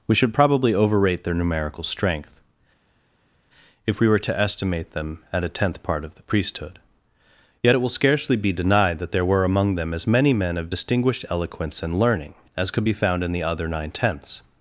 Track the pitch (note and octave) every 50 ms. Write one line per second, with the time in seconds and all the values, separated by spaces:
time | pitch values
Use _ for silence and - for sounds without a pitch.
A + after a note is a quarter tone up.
0 | _ - A2+ - C3+ A#2 A2 - C#3+ C#3+ C#3+ C3+ C3 A#2+ G#2 F#2+ G#2+ G#2 G#2+ G2+
1 | G2 F#2 F2+ D#2+ - F2 F2 E2+ F2 E2+ E2 D#2 D#2 D2+ - - E2+ - - -
2 | - F#2+ E2 D2+ D2 - - _ _ _ _ _ _ _ _ _ _ _ _ _
3 | _ _ _ _ _ _ _ _ _ _ _ - - _ _ _ _ - G2+ -
4 | A#2 A2 G#2+ G#2 - - - F#2 G#2 G2+ - - G2 F#2+ F2 E2 D#2+ _ - D#2+
5 | D#2 D#2 D#2 - _ _ - F2+ F2 E2+ - - G#2 F#2 E2 - - - E2 D2+
6 | D2+ D#2 - - _ - - G#2 F#2 - - - D#2 - - - _ _ _ _
7 | _ _ _ _ _ _ _ _ _ _ _ _ - A#2+ B2 B2+ B2 B2 - -
8 | - C3+ D3 D3 - - B2+ G#2+ G2+ G2+ F2+ F2+ E2+ F#2 G2+ G#2 G2+ F2+ E2+ D#2+
9 | E2+ - - F#2 F2+ F2+ G2 F#2+ F#2 F#2 F#2+ G2 G2 G2+ G2 E2+ E2 E2 E2 E2
10 | - A2 A2+ B2 C#3 D3 C3 G#2+ F#2 F2 E2+ F2 E2+ F2 F#2 - - - B2 B2
11 | B2 B2+ A2+ - - - F2 F2 E2+ E2 - - E2+ D#2 - - - E2 E2+ F#2
12 | A2+ A#2+ A2+ E2+ D2 C#2+ - _ _ _ _ - F#2+ - - A#2+ G#2+ A2 G#2 -
13 | G#2+ F#2+ F2+ F2 F2+ F2 F2 F2 D#2+ D#2+ E2 E2 E2 E2 D#2+ D#2 D#2 D#2+ - -
14 | - A2 E2 C#2+ - - - - _ _ _ _